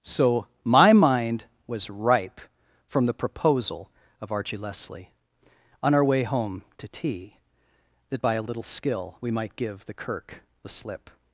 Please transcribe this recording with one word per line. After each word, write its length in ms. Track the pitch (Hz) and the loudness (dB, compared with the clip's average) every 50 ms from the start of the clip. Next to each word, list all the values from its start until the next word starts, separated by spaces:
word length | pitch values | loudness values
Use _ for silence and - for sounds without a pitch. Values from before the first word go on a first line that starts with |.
| _ | _
So 440 | - - - 139 123 120 120 98 _ _ _ _ | -6 0 2 4 4 4 0 -4 _ _ _ _
my 300 | 117 120 135 170 208 220 | 4 6 8 10 10 10
mind 520 | 214 165 139 131 123 117 117 117 110 - _ _ _ _ | 8 8 6 2 0 -2 -4 -4 -6 -8 _ _ _ _
was 220 | - 120 107 - - | -10 -8 -8 -8 -10
ripe 520 | 101 101 107 117 123 110 92 95 _ - - _ _ _ _ _ _ _ _ | -10 -2 2 2 2 2 2 -6 _ -20 -20 _ _ _ _ _ _ _ _
from 180 | _ - 143 123 | _ 0 2 2
the 80 | 120 117 | 2 0
proposal 760 | - - - _ - - 160 143 127 117 - 87 80 85 _ _ _ _ _ _ _ | -2 -6 -6 _ 0 2 2 2 2 -2 -4 -8 -8 -14 _ _ _ _ _ _ _
of 120 | 110 101 | -10 -6
Archie 260 | 107 104 98 - - | -6 -6 -6 -6 -8
Leslie, 520 | 98 104 104 101 - - - 104 90 92 _ _ _ _ _ _ _ _ _ _ _ _ _ _ _ | -10 -10 -10 -10 -12 -12 -14 -14 -16 -16 _ _ _ _ _ _ _ _ _ _ _ _ _ _ _
on 120 | - 143 147 | 0 2 4
our 100 | 143 143 | 4 4
way 200 | 139 135 135 123 | 4 2 0 0
home 400 | 104 139 123 110 104 95 95 - _ _ | -2 -2 -2 -2 -4 -8 -10 -14 _ _
to 100 | - - | -18 -18
tea, 500 | - - - - 156 110 90 92 104 _ _ _ _ _ _ _ _ _ _ _ _ _ _ _ _ | -16 -12 -6 -6 -6 -6 -6 -12 -18 _ _ _ _ _ _ _ _ _ _ _ _ _ _ _ _
that 140 | 135 120 | -6 -2
by 120 | - 117 113 | 0 0 0
a 60 | 110 | 0
little 220 | 110 110 120 117 110 | -4 -6 -8 -8 -6
skill 540 | - - - - 147 120 98 90 90 - _ | -6 -8 -4 -4 -4 -4 -4 -6 -10 -12 _
we 100 | - 120 | -6 -4
might 240 | 113 113 110 104 _ | -4 -4 -4 -6 _
give 300 | - 123 107 101 98 - | -6 -6 -6 -6 -12 -14
the 80 | - 107 | -16 -14
kirk 500 | - - - 107 82 _ - - - _ _ _ _ - | -12 -8 -8 -8 -8 _ -16 -20 -20 _ _ _ _ -14
the 60 | 98 | -10
slip. 400 | - - - 110 98 - _ - _ _ _ _ | -10 -10 -8 -10 -12 -12 _ -20 _ _ _ _